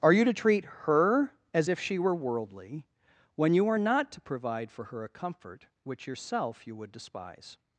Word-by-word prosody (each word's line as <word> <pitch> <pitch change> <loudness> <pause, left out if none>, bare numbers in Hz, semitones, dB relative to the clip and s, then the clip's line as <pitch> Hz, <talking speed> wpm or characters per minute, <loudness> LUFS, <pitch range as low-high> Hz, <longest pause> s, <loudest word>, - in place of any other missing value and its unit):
Are 155 - +9
you 205 +7 +7
to 245 0 +4
treat 210 -3 +3
her 170 - +3 0.2
as 165 0 +2
if 180 -1 +1
she 190 +2 -3
were 180 0 +2
worldly 120 - -7 0.5
when 155 +2 +3
you 190 +4 +5
are 220 0 +2
not 255 +7 +2
to 180 - -15
provide 115 -6 -6
for 115 - -12
her 115 0 -11
a 110 - -10
comfort 180 -1 -12 0.2
which 130 -1 -10
yourself 135 - -6
you 115 - -12
would 110 -2 -14
despise? - - -15
155 Hz, 195 wpm, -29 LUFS, -, 0.5 s, Are